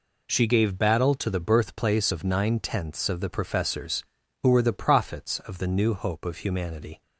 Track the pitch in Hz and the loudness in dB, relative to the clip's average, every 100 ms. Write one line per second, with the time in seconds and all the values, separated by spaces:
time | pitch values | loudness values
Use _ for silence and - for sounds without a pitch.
0 | _ _ - - 113 117 107 95 107 117 | _ _ -6 0 2 4 2 2 2 4
1 | 131 139 - 92 85 113 110 - 110 107 | 2 2 -2 -2 2 2 2 -2 0 0
2 | - 85 92 92 104 113 - 101 80 - | 0 -2 0 0 0 -2 -2 -4 -4 -6
3 | - 90 90 - 98 98 87 - 69 - | -4 -4 -4 -4 -2 -2 -2 -6 -6 -8
4 | - _ _ _ 131 123 117 104 - 135 | -10 _ _ _ 4 4 4 0 2 2
5 | - 78 - - - 90 90 95 110 98 | 2 -10 -8 -10 -8 -4 0 2 2 0
6 | 98 80 90 82 98 92 87 80 78 80 | -4 -4 -6 -4 -4 -2 -4 -6 -10 -14
7 | _ | _